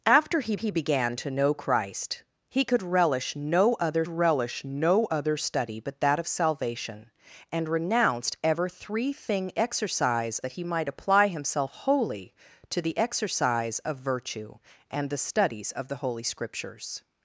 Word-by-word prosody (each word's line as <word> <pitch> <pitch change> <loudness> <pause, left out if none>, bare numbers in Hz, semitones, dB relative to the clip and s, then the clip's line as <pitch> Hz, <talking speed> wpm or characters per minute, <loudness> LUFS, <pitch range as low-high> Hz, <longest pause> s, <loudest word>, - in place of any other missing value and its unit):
After 310 +3 +7
he 225 -6 -1
he 215 +1 -2
began 140 -9 +1
to 140 +3 -4
know 140 +2 +3
Christ, 110 -9 -1 0.3
he 270 - +3
could 245 -5 +1
relish 175 -9 +2
no 170 +10 +4
other 165 -1 +1
relish 165 -9 +1
no 160 +10 +3
other 155 -1 +1
study 110 -6 -2
but 140 +4 -9
that 145 0 +4
of 170 - -4
salvation, 120 -8 -2 0.4
and 165 -1 -2
renounced 165 - +2
ever 165 +3 +2
three 220 +9 -3
thing 195 -9 -3
exercise 125 - +1
that 130 0 -7
he 175 - -6
might 165 -4 -1
apply 200 +7 +5
himself 145 -5 -2
wholly 240 - -1 0.3
to 175 - -1
the 165 0 -3
exercise 130 - +1
of 155 - -4
virtue 125 -5 -5 0.3
and 145 0 -2
the 145 - -3
studies 110 -5 0
of 135 -1 -7
the 140 - -5
Holy 125 -4 -4
Scriptures. - - -5
155 Hz, 155 wpm, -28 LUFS, 130-185 Hz, 0.4 s, After